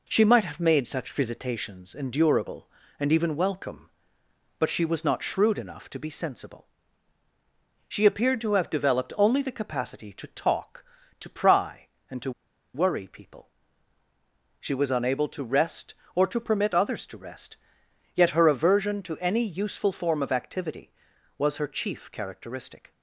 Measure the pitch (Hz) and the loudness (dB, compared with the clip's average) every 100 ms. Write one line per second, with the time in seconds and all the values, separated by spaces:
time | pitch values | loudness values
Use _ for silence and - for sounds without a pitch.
0 | _ - 214 233 185 151 170 156 123 131 | _ 4 6 6 2 0 4 4 2 -4
1 | - - 117 117 127 117 - 92 92 139 | -4 -2 -2 -2 -4 -4 -6 -8 -12 -8
2 | 131 131 160 127 - 76 _ _ _ _ | -4 2 4 4 0 -10 _ _ _ _
3 | 143 156 165 147 190 180 - 71 - _ | 2 2 2 0 -2 -2 -10 -12 -20 _
4 | _ _ _ _ _ _ 151 - 165 165 | _ _ _ _ _ _ 0 2 2 2
5 | 156 127 - - 214 160 95 85 - 127 | 0 0 -2 2 2 2 -6 -12 -10 -8
6 | 151 - 156 120 - - _ _ _ _ | -2 -2 -2 -6 -12 -14 _ _ _ _
7 | _ _ _ _ _ _ _ _ _ - | _ _ _ _ _ _ _ _ _ 4
8 | 208 208 254 254 220 202 170 147 143 127 | 4 4 0 0 0 0 0 0 2 2
9 | 123 - 214 262 269 - 156 143 120 - | 0 2 4 4 -2 -6 -6 -4 -6 -8
10 | 107 - - - 165 92 - - _ - | -14 -12 -8 -2 0 0 -4 -20 _ -20
11 | _ _ - - 196 147 90 123 _ _ | _ _ -12 2 4 4 2 -12 _ _
12 | _ 127 135 123 _ _ _ 127 185 131 | _ -8 -8 -8 _ _ _ -2 0 0
13 | 95 - 98 - - _ _ _ _ _ | -8 -18 -20 -20 -20 _ _ _ _ _
14 | _ _ _ _ _ _ - 135 139 127 | _ _ _ _ _ _ -4 -2 0 0
15 | 123 131 147 - 120 135 165 - - - | 0 0 -2 -4 0 2 2 -2 -8 -16
16 | _ - 185 233 226 214 208 175 208 247 | _ 0 2 0 0 0 2 2 0 -4
17 | - 104 90 - - - _ _ _ _ | -8 -10 -12 -14 -14 -16 _ _ _ _
18 | _ - 170 160 160 127 165 202 196 202 | _ 2 4 6 4 4 2 2 0 -6
19 | 190 160 180 220 226 160 208 - 202 - | -6 -4 -2 0 -2 -4 -4 0 -2 0
20 | 170 151 135 127 - - 165 101 67 _ | -2 0 0 -2 -2 -6 -6 -8 -16 _
21 | _ _ _ _ 147 - 147 - 220 139 | _ _ _ _ -2 0 -4 -2 -4 -6
22 | - - 98 92 117 127 - - - _ | -10 -8 -8 -8 -10 -8 -10 -12 -20 _